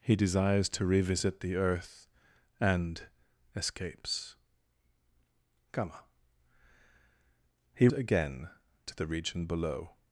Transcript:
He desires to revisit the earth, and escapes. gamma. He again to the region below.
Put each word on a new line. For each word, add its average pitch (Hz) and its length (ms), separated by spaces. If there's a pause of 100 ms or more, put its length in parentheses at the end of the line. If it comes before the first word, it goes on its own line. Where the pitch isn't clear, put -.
He 113 140
desires 98 540
to - 160
revisit 92 560
the 90 140
earth, 90 520 (540)
and 87 460 (460)
escapes. - 840 (1400)
gamma. 95 320 (1700)
He 123 160
again 82 580 (380)
to - 80
the 85 120
region 80 400
below. 82 500 (140)